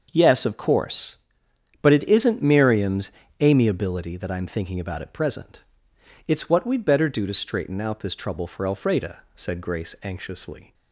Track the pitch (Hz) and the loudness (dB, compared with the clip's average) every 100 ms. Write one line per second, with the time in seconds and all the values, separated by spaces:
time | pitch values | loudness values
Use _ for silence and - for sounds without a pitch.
0 | _ 165 165 131 117 - - 120 - - | _ 4 6 4 0 -4 0 0 0 -10
1 | - - _ _ _ _ _ _ 147 147 | -12 -18 _ _ _ _ _ _ 4 4
2 | - 220 247 220 147 147 135 110 101 98 | 4 4 4 2 4 6 6 4 2 -2
3 | 98 _ _ _ 147 143 113 92 98 90 | -4 _ _ _ 4 6 4 0 -4 -4
4 | 85 90 92 92 90 110 90 90 87 76 | -6 -8 -6 -6 -4 -6 -4 -6 -6 -8
5 | - - 151 - - - _ _ _ _ | -10 -4 -4 -4 -14 -20 _ _ _ _
6 | _ - - 151 - 170 233 254 202 143 | _ -16 -4 -4 0 0 0 -2 2 2
7 | 160 117 98 101 - 101 - 95 110 107 | 2 -2 -2 -4 -4 -6 -6 -6 -6 -6
8 | 98 - - 82 85 - 95 98 185 165 | -8 -6 -8 -6 -8 -4 -4 -2 -2 -2
9 | - - _ - - 90 87 85 82 - | -4 -16 _ -8 -6 -6 -4 -6 -6 -10
10 | 101 92 - 92 - 76 - _ _ | -10 -10 -10 -12 -12 -14 -18 _ _